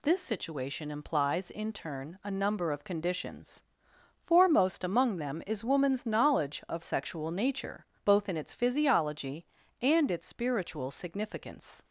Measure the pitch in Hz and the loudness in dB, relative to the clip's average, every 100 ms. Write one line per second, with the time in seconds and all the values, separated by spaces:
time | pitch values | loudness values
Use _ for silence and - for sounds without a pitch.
0 | 277 370 - 196 - 151 135 - 151 147 | 2 0 0 -4 -4 -4 -4 -4 -6 -6
1 | - 156 143 165 190 - 214 214 160 135 | -2 2 2 0 -2 -6 -6 -6 -6 -6
2 | 139 185 208 190 202 208 170 143 - 170 | -6 -8 -6 0 0 0 0 -2 -4 -2
3 | 175 175 - 76 - - _ _ _ _ | -2 -2 -6 -10 -14 -18 _ _ _ _
4 | _ _ - 339 370 269 185 - 180 214 | _ _ 4 6 8 6 4 0 0 2
5 | 262 185 147 147 - 208 226 277 269 262 | 2 0 -4 -4 -4 -4 0 2 4 2
6 | 226 214 285 220 143 - - 165 - 147 | 0 2 4 4 0 -6 -6 -8 -2 -4
7 | - 165 156 175 254 254 - - _ _ | -2 -6 -4 0 -2 -2 -8 -12 _ _
8 | - 202 202 165 - - 247 262 302 190 | 4 4 4 -4 -6 -2 0 2 4 4
9 | 151 147 135 151 - _ _ _ 262 330 | 2 -4 -6 -8 -12 _ _ _ 2 4
10 | 269 175 - - 240 240 170 156 131 - | 2 0 -6 -4 0 0 -2 -4 -6 -4
11 | 170 196 208 160 113 - - - _ | -6 -4 -4 -6 -10 -12 -14 -14 _